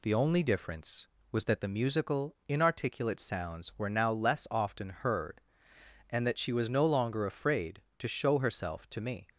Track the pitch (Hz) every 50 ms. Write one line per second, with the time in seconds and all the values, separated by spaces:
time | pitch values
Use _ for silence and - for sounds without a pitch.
0 | - 110 107 110 135 156 170 180 165 127 104 92 - - 82 80 - - - -
1 | - _ _ _ _ _ - 110 - - 110 - - 98 98 107 123 139 139 160
2 | - - 147 139 139 156 - _ _ - 143 147 165 165 165 - - 123 - -
3 | 120 113 98 - - - 104 90 87 85 82 82 85 - - - 104 101 104 110
4 | 113 113 113 110 110 117 147 - - - 113 113 104 101 - - 101 95 92 -
5 | - 127 110 90 76 78 - - _ _ _ _ _ _ - - - - - -
6 | - - - 120 120 120 117 - - - 120 120 117 113 123 135 151 160 151 135
7 | 120 117 113 110 104 95 - - - 143 151 113 85 80 92 - _ _ _ _
8 | - 117 - - - 139 147 139 127 120 - - - 85 78 - - _ - 113
9 | 107 123 123 - - - _